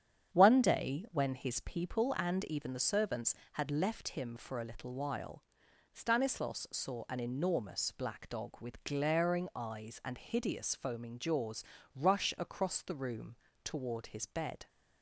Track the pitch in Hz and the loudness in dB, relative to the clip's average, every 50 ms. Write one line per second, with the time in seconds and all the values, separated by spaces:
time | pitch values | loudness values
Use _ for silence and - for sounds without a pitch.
0 | _ _ _ _ _ _ - 175 190 214 254 262 240 190 139 - 127 127 139 160 | _ _ _ _ _ _ 8 10 10 12 12 8 6 6 4 4 2 -2 -2 -2
1 | 196 - - 156 139 135 131 - - 127 120 - - - - 175 175 - - 226 | -4 -2 0 2 2 2 0 -2 -4 -4 -4 -2 -6 -4 -2 -2 -4 0 0 0
2 | 233 277 - - 180 175 180 190 190 - 156 147 - - 127 127 - - - 208 | 2 2 2 0 0 0 0 0 0 -2 -4 -4 -2 -4 -4 -2 -2 0 2 2
3 | 214 196 123 120 117 - - - - - - - 147 139 147 147 175 214 220 - | 2 0 -2 -2 -2 -4 -4 -4 -12 -10 -4 -4 -2 0 2 2 2 0 -2 -4
4 | - - - 165 127 120 117 117 - - 131 120 117 113 113 - - 123 127 131 | -10 -8 -6 -4 -6 -6 -6 -10 -8 -6 -4 -4 -4 -6 -8 -8 -8 -6 -4 -4
5 | 143 143 131 107 95 - - 147 _ _ _ _ _ _ _ _ _ _ _ - | -2 -2 -2 -4 -4 -8 -10 -14 _ _ _ _ _ _ _ _ _ _ _ -6
6 | - - 233 240 262 269 - - 143 120 - - - - - - - - 127 117 | 0 2 2 4 2 0 0 -2 -2 -4 -2 -6 -8 -8 -8 -6 -6 -4 -6 -6
7 | - - 131 127 120 120 127 135 165 185 180 135 107 95 - - - - - - | -4 -4 -4 -2 -2 -2 -2 0 2 2 2 2 0 -2 -6 -4 -4 -6 -4 -4
8 | 131 117 - - - - - 110 110 110 - - 113 123 - - _ - 143 143 | -6 -6 -6 -8 -10 -8 -6 -6 -6 -8 -10 -10 -10 -10 -10 -8 _ -2 0 2
9 | 143 151 160 165 170 175 175 175 180 - _ - 120 113 110 107 110 110 - - | 2 4 4 4 4 4 2 0 -2 -4 _ -6 -4 -4 -6 -6 -8 -10 -12 -8
10 | - 131 123 - - - - 240 - 190 117 - - - - - - 135 117 117 | -8 -8 -8 -8 -6 -2 -2 0 0 0 -2 -2 -4 -4 -6 -2 -2 -4 -4 -2
11 | 120 117 117 123 - 165 160 139 117 113 113 - - - - - - _ _ 131 | -6 -8 -8 -4 0 0 2 2 0 -2 -4 -8 -10 -12 -18 -20 -20 _ _ 2
12 | 143 180 196 190 - - - - 170 - - - 190 180 - - - - 170 135 | 4 4 4 4 0 -2 -2 -2 -6 -6 0 0 0 0 0 -6 -6 -6 -4 -2
13 | 135 123 117 110 117 113 117 _ _ _ _ _ _ - - 143 131 123 117 113 | -2 -4 -4 -4 -8 -10 -14 _ _ _ _ _ _ -4 -4 -2 -2 -2 -2 -4
14 | - - - 107 - - _ 165 160 135 - - - _ _ _ _ _ _ _ | -4 -8 -8 -8 -8 -4 _ -2 -2 -2 -4 -8 -12 _ _ _ _ _ _ _